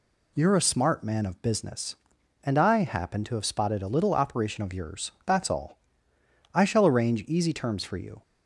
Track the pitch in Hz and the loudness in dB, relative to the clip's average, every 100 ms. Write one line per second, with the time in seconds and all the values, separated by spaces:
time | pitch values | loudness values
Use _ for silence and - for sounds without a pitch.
0 | _ _ _ - 170 196 - 123 135 151 | _ _ _ 0 2 4 2 2 2 0
1 | 110 110 98 90 117 107 - - - - | -2 -2 -2 -2 -2 -2 -4 -10 -12 -12
2 | _ _ _ _ - 139 190 226 160 92 | _ _ _ _ 0 4 4 4 0 -2
3 | 87 104 104 113 - - 104 104 95 135 | -4 -6 -4 -4 -4 -2 0 0 0 0
4 | 208 139 139 123 107 - 98 92 80 87 | 2 0 0 -2 -4 -4 -6 -6 -10 -10
5 | - _ - 190 - 78 - - _ _ | -14 _ 0 0 0 -4 -4 -20 _ _
6 | _ _ _ _ _ 165 196 220 190 120 | _ _ _ _ _ 2 4 6 6 6
7 | 117 113 92 165 170 143 123 101 - 90 | 2 0 0 -2 0 -2 -4 -4 -6 -10
8 | 104 - _ _ | -10 -16 _ _